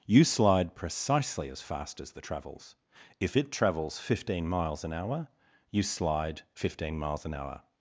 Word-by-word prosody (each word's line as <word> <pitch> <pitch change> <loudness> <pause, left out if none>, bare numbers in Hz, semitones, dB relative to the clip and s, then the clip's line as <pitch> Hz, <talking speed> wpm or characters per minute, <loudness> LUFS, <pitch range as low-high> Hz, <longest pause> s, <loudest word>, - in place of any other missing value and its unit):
You 145 - +11
slide 95 - +5
precisely 140 - 0
as 65 - -10
fast - - -7
as - - -13
the - - -14
travels. - - -10 0.4
If - - -1
it 140 +1 +3
travels 80 - +1
fifteen 85 -3 -1
miles 85 -4 -1
an 80 - -5
hour, 135 - -3 0.4
you 105 -1 +3
slide 80 -6 -1
fifteen 80 0 -3
miles 75 0 -4
an 80 - -4
hour. 70 -2 -8
85 Hz, 160 wpm, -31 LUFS, 75-105 Hz, 0.4 s, You